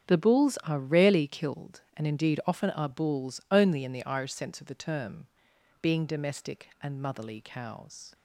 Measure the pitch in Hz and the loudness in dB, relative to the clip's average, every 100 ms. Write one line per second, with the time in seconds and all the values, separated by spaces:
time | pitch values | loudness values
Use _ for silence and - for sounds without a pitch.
0 | - 180 214 254 285 - - 147 131 170 | 2 4 6 6 4 0 -4 -4 4 6
1 | 196 190 147 - 151 - 98 - _ - | 8 6 0 -4 -6 -8 -14 -20 _ -6
2 | 151 147 160 151 - 175 196 - 147 127 | -4 0 0 0 -2 -2 -2 -2 -6 -2
3 | 160 143 131 - _ 196 202 147 131 127 | -2 -2 -6 -12 _ 6 6 2 -2 -8
4 | - 135 131 - 135 - 143 135 - 151 | -4 -4 -4 -8 -8 -10 -14 -10 -6 -4
5 | 110 - - _ _ _ _ _ 170 165 | -6 -10 -18 _ _ _ _ _ 0 0
6 | 151 151 147 139 - 135 - _ 147 139 | 0 -4 -6 -8 -10 -12 -16 _ -10 -6
7 | 139 127 110 110 - 127 117 104 - - | -8 -8 -12 -12 -14 -12 -12 -12 -16 -20
8 | - _ | -20 _